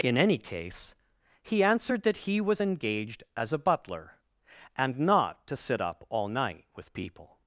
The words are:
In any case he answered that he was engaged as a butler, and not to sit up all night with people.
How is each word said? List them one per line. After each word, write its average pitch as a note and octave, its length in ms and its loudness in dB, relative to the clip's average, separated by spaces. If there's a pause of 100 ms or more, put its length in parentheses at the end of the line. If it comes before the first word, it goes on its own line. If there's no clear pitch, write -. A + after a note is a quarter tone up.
In B2 160 4
any E3+ 220 4
case - 560 -10 (480)
he G#3 200 2
answered A3+ 400 2
that G#3+ 140 2
he G#3 240 0
was G#3 180 0
engaged A2 640 -2 (120)
as A#2 160 -2
a D#3 60 0
butler, F#2 580 -2 (580)
and C3 240 -2
not D#3+ 500 2
to C#3+ 80 -6
sit A#2+ 240 -2
up F2 280 -4
all G#2 200 -2
night G#2+ 380 -4 (100)
with - 160 -18
people. F2+ 420 -10 (120)